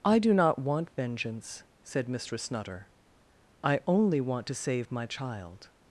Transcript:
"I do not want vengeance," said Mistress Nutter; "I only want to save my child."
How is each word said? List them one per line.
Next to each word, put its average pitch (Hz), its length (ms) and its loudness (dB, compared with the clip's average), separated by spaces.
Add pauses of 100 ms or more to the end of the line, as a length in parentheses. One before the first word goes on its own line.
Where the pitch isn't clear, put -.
"I 220 140 6
do 220 140 6
not 170 260 6
want 147 360 -2
vengeance," 117 680 -6 (200)
said 127 240 -4
Mistress 123 440 -6
Nutter; 101 400 -8 (720)
"I 143 240 2
only 185 340 4
want 123 260 -2
to 135 80 -4
save 123 360 -4
my 120 140 -4
child." 104 680 -10 (200)